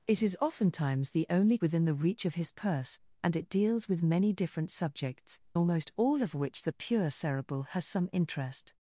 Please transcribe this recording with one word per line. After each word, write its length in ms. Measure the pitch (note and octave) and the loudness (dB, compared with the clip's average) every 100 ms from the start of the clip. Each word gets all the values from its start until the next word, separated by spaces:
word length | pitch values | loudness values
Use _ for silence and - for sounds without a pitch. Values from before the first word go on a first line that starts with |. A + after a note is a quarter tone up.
| - | 2
It 160 | G#3+ | 2
is 140 | G#3+ F3+ | 2 2
oftentimes 720 | D#4 - F#3+ - C#3+ C3+ C#3 | -2 2 0 2 0 0 0
the 160 | D#3+ D#3+ | -2 2
only 280 | F3 G#3 A#3 | 4 4 4
within 240 | E3 E3 | 2 2
the 80 | E3 | 2
reach 320 | C#3+ D#3+ A3 | 2 0 0
of 100 | F3 | -4
his 160 | E3+ D#3+ | -2 -6
purse; 480 | - G#3 C#3+ C3 - - _ | -4 -2 -2 -4 -8 -14 _
and 140 | F3 D#3+ | -2 -2
it 120 | E3+ | -2
deals 380 | F#3+ G#3 A#3 - | 0 2 0 0
with 160 | F3 | 0
many 300 | E3 E3+ G#3 | 2 4 2
different 380 | F#3+ F3 - D#3+ | 0 -2 -2 -4
subjects, 680 | - E3 - C3+ C3 - - - E3+ | -2 -4 -4 -6 -6 -12 -14 -4 0
almost 360 | E3+ E3+ - - | 2 2 -2 0
all 260 | B3 D4 | 2 2
of 140 | G#3+ C#3+ | 0 -2
which 260 | C#3 - | -4 -2
the 120 | - | -4
pure 360 | - - A#3 E3 | -6 -2 0 2
Cerebral 540 | - D#3 C3+ C#3 C#3 | 0 -2 -2 -4 -6
has 220 | C#3 F#3 - | -4 -4 -2
some 220 | F#3+ F3+ | -2 0
interest. 640 | F3+ E3 - C3 - - _ _ | 0 -2 -2 -6 -8 -12 _ _